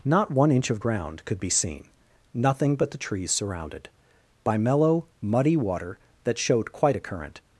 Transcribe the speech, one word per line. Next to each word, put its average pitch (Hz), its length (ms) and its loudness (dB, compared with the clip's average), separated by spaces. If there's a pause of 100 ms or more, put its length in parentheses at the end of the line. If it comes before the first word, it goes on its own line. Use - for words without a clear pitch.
Not 180 280 2
one 143 200 4
inch 127 180 2
of 107 120 -2
ground 90 480 -4
could - 160 -6
be 95 100 -4
seen - 380 -4 (460)
nothing 135 420 2
but 139 140 0
the - 80 -12
trees 92 340 -6
surrounded; 82 560 -6 (560)
by 110 140 2
mellow, 151 480 2 (160)
muddy 127 340 2
water 92 420 -4 (260)
that 117 140 0
showed 117 320 0
quite 139 260 0
a - 40 -6
current. 78 400 -12 (200)